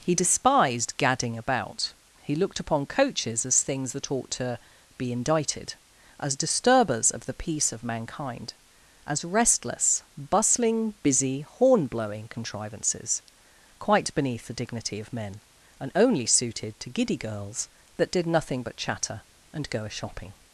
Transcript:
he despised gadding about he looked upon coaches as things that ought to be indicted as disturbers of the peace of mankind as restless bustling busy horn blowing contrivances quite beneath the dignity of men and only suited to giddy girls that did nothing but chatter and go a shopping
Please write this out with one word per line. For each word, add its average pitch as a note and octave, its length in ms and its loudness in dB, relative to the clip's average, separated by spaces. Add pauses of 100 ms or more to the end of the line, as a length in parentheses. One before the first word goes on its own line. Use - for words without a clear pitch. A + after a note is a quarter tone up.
he F3+ 120 2
despised F3+ 800 4
gadding B2+ 400 0
about A2+ 560 -4 (300)
he D3 120 -2
looked F3 240 -2
upon D3 280 0
coaches A3+ 580 0
as B2+ 160 2
things C3+ 320 -4
that - 180 -6
ought C3 200 -4
to B2 260 -4 (400)
be B2 140 -4
indicted C#3 640 -2 (440)
as C#3 160 -2
disturbers F3 760 4
of - 160 -8
the C3 80 -6
peace D3+ 360 -2
of A2 120 -10
mankind A#2+ 720 -8 (500)
as - 180 -2
restless - 760 2 (160)
bustling A3 840 2
busy C#3 380 2
horn A#3+ 440 4
blowing A2 440 -6
contrivances G#2+ 920 -6 (560)
quite - 380 2
beneath C3 320 -2
the A#2 80 -6
dignity A2+ 440 -6
of G#2+ 140 -10
men G#2 260 -8 (400)
and C3+ 160 -8
only F#3 300 4
suited A2 540 0
to - 100 -12
giddy A3 280 0
girls G#2 520 -8 (300)
that E3 140 2
did F3 140 2
nothing D3+ 380 0
but A2 140 -10
chatter - 460 -6 (280)
and D3 180 -6
go A2 140 -4
a G#2+ 60 -8
shopping - 440 -10 (200)